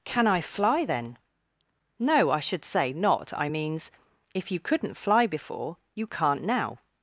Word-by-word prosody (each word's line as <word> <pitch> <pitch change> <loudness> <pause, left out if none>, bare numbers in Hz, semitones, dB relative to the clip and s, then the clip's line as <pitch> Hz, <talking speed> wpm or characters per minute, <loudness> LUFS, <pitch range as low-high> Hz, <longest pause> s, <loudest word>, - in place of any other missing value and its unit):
"Can 240 -1 +2
I 185 -4 +4
fly, 215 - +1
then?" 120 - -4 0.8
"No, 290 +4 +4
I 155 - +3
should 150 +2 -1
say 130 -1 +2
not; 195 +7 +1
I 145 - -1
means, 155 +1 -4 0.4
if 190 +1 -5
you 180 - -1
couldn't 315 - -1
fly 225 +3 +4
before, 160 -1 -7 0.2
you 220 +1 -4
can't 145 -7 0
now." 240 +7 -1
185 Hz, 160 wpm, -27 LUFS, 155-225 Hz, 0.8 s, I